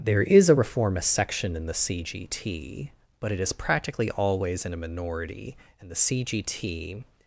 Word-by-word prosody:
There 105 -3 +2
is 195 -2 +8
a 160 - +9
Reformist 105 - +1
section 85 - 0
in 80 0 -8
the 80 - -7
C 85 -3 +1
G - - -10
T, 135 - -8 0.3
but 110 -2 -5
it 95 - -5
is 95 - 0
practically - - -2
always 95 -2 -2
in 90 - -8
a - - -8
minority, 85 0 -9 0.2
and - - -20
the - - -13
C 130 -1 +5
G 115 -3 -4
T 95 +3 -7
95 Hz, 190 wpm, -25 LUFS, 85-110 Hz, 0.3 s, a